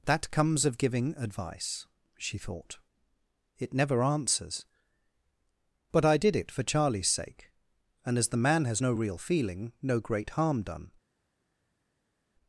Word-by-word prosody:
"That 155 +2 +1
comes 155 -2 +3
of 125 -6 +1
giving 130 +4 0
advice," 115 -7 -6 0.3
she - - -5
thought. - - -12 0.8
"It - - -8
never 135 -2 +2
answers, 140 -1 +1 1.3
but 165 -2 +4
I 155 0 +7
did 210 +5 +3
it - - -3
for 130 - -3
Charlie's 140 - +2
sake; - - -2 0.5
and 125 -1 0
as 115 -2 +3
the 120 - -2
man 150 +6 +4
has 115 -2 -1
no 130 -1 +1
real 110 -6 -2
feeling, 115 - -2
no 125 -4 0
great 105 -1 -4
harm 155 -7 0
done. 85 -5 -12
130 Hz, 140 wpm, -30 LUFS, 115-150 Hz, 1.3 s, I